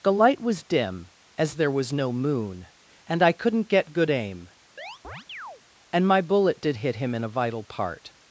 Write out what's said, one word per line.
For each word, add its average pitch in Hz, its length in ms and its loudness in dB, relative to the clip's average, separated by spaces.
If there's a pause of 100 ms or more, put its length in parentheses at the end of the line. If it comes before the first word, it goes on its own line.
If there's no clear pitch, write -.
The 196 80 4
light 220 280 4
was 226 240 -2
dim, 95 480 -2 (260)
as 156 180 -2
there 151 140 0
was 135 240 -2
no 139 180 -2
moon, 120 540 -4 (420)
and 165 140 0
I 170 100 8
couldn't 220 380 0
get 185 240 2
good 160 160 2
aim, 98 400 -4 (1400)
and 185 160 2
my 190 140 4
bullet 190 400 2
did 143 160 -2
hit 120 180 -4
him 123 180 -4
in 113 100 -4
a 113 40 -6
vital 117 360 -4
part. - 500 -8 (160)